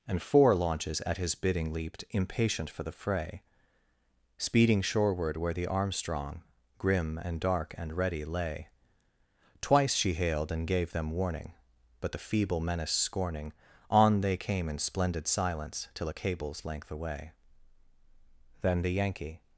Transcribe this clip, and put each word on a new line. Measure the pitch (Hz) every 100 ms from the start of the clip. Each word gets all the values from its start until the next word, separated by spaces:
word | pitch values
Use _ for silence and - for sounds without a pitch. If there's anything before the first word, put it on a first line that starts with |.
| -
And | 90
four | - 143 135
launches | 92 87 80 - 80
at | - 87
his | 87
bidding | - 92 87 80
leaped | 80 80 - -
impatient | 98 92 - 113 - 78
for | -
the | 85
fray, | - - 95 80 90 _ _ _ _ _ _ _ _ _ _
Speeding | - 117 113 104
shoreward | 95 110 104 90 82 78
where | 85
the | 82 87
Armstrong, | 95 98 92 - 78 71 82 - _ _ _
grim | 95 95 80 80
and | 87 82
dark | 92 90 78 -
and | 80
ready, | 80 92 80
lay. | 76 85 82 76 - _ _ _ _ _ _ _ _ -
Twice | - 143 139
she | - 98
hailed | 85 87 76 78
and | 80
gave | 82 92 85
them | 85 78
warning; | 82 92 78 - - _ _ _ _
but | 87
the | -
feeble | - 107 98 85
menace | 82 85 78
scorning, | - - 98 90 78 76 - - - -
On | 107 107 104
they | 98 92
came | - 98 82
in | 73
splendid | - 98 90 82 78
silence, | - 90 80 76 - -
till | - 80
a |
cable's | - 98 85 73 71
length | 80 76 -
away. | 76 80 73 80 _ - - - - - _ - - - - - -
Then | 92 87
the | 90
Yankee | 92 101 92 78 82 _